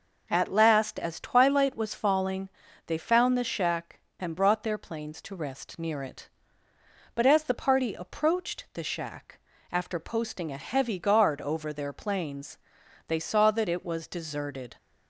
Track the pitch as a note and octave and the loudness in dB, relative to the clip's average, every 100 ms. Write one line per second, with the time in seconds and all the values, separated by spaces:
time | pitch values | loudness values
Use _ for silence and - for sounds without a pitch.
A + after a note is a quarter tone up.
0 | _ _ _ E3+ F3+ G3 A3+ G#3+ G#3+ - | _ _ _ -2 2 4 6 6 2 -4
1 | E3+ - - B3 C4 C#4 C#4 - G#3+ - | -6 -8 2 4 6 4 0 -2 -6 0
2 | G#3 F#3+ F#3+ F#3+ F#3+ _ - - - E3 | 0 2 0 -4 -8 _ -20 -20 -6 -6
3 | - A#3 B3 B3 A#3+ - F3 E3+ - - | 4 4 4 2 -2 0 0 0 -6 -20
4 | _ _ E3+ E3 G3 G#3+ A3+ G#3+ - D#3 | _ _ -8 2 2 4 -2 -6 -6 -8
5 | D3+ D#3 - F#3 D3 C3+ - - E3 D3 | -8 -10 -12 -6 -6 -6 -14 -6 -4 -4
6 | C3+ - - _ _ _ _ _ _ _ | -6 -10 -20 _ _ _ _ _ _ _
7 | - - B3 D4+ - A#3+ - C4 B3 - | -8 2 4 4 2 -2 2 2 0 -6
8 | - - D4+ F4+ - - - - D#3+ - | -12 -2 0 0 -4 -12 -12 -10 -8 -6
9 | B2 E2+ - - _ _ _ F3+ - E3+ | -8 -10 -18 -20 _ _ _ -4 -4 -6
10 | - A3+ A3+ - E3 C#3+ - C4+ A#3+ F#3 | -4 -4 -4 -6 -8 -8 -2 0 0 -2
11 | G3+ A3 F#3 C#3+ C#3+ D#3 D3+ D3 C#3+ - | 2 4 4 0 -4 -4 -4 -4 -6 -6
12 | G#3+ G3 D#3 C#3 C#3+ - _ _ _ - | -4 -4 -4 -8 -12 -18 _ _ _ -20
13 | - E3 - G#3+ G#3+ G#3 G3+ E3+ F3 E3 | -4 -4 0 4 4 2 -2 -2 -4 -6
14 | D#3+ E3+ D#3 D3 C#3+ C3+ B2 - _ _ | -6 -10 -6 -6 -6 -8 -12 -16 _ _